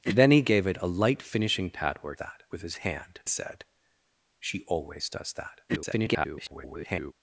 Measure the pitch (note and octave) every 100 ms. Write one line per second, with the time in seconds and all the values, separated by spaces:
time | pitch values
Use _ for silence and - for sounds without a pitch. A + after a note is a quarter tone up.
0 | - G#2 C3+ D3 B2 G#2 F#2+ F2+ F2+ F2+
1 | A2 C#3 - A2 G#2+ - F#2 - D2+ C#2+
2 | D2 C#2+ - - - D#2+ E2+ - G2 D2
3 | - - - - - - - _ _ _
4 | _ _ _ _ - F#2+ - E2 D2+ D#2+
5 | - - - - - - _ - - A2
6 | A2 - D2+ C#2+ - - C2 - - F2+
7 | C#2+ _